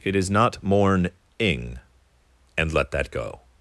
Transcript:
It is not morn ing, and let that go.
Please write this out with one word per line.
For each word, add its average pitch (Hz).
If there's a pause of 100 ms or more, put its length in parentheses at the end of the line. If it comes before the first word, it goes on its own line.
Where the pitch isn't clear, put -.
It 98
is 95
not 110
morn 98 (300)
ing, 62 (760)
and 80
let 78
that 69
go. - (140)